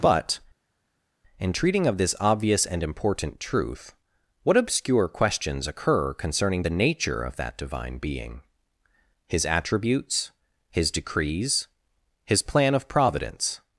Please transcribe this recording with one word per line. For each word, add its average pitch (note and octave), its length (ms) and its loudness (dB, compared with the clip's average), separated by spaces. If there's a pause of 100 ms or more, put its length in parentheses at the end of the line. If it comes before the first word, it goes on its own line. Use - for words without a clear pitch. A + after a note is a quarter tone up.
But, G2+ 380 2 (1000)
in F#2 140 -2
treating F#3 340 2
of G#2+ 120 4
this F#2 220 2
obvious G#2+ 460 4
and F2 160 -2
important E2 580 -2
truth, - 540 -4 (480)
what F#3 160 4
obscure B2+ 500 2
questions C#2+ 600 -2
occur D2 460 0
concerning F2+ 500 -2
the E2+ 80 0
nature E2+ 520 0
of B1+ 140 -8
that B1 220 -8
Divine B1+ 400 -8
Being, B1+ 420 -8 (880)
his E2 160 0
attributes, G#2+ 880 -2 (380)
his E2 200 0
decrees, E2 760 -4 (560)
his - 200 0
plan C#3 320 2
of C3 120 -2
providence? - 720 -2 (180)